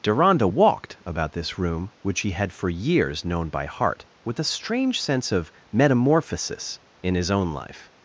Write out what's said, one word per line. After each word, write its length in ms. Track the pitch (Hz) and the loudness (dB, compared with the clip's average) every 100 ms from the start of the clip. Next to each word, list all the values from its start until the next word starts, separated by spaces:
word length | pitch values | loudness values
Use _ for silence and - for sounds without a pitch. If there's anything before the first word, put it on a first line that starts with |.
Deronda 440 | - 110 185 175 | 0 4 4 6
walked 520 | 95 110 208 - - - | 4 4 4 2 -10 -14
about 300 | - 82 76 | -6 -4 -2
this 260 | 87 80 - | -4 -6 -2
room, 320 | 90 82 92 _ | -2 -2 -6 _
which 180 | 101 92 | -4 -2
he 120 | 104 | -4
had 200 | 85 98 | -2 -4
for 160 | - 92 | -2 -4
years 560 | 85 123 170 71 76 | -2 0 2 2 -2
known 240 | 87 85 82 | -2 -2 -2
by 160 | 73 | -4
heart, 400 | 71 - 110 - - _ 117 | -6 -2 -2 -2 -14 _ -8
with 120 | 120 | -4
a 60 | |
strange 560 | 156 - - 240 262 - | -4 -6 -4 -2 0 -2
sense 320 | - 131 - | -2 -2 0
of 180 | 98 80 - _ | -2 -2 -14 _
metamorphosis 1080 | 107 143 123 127 160 - 85 - - - - _ _ | 2 4 4 4 2 0 -8 -8 -8 -10 -14 _ _
in 120 | 92 | -2
his 160 | 90 87 | 0 2
own 240 | 98 90 | 0 0
life. 360 | 71 53 - - _ | -4 -10 -18 -20 _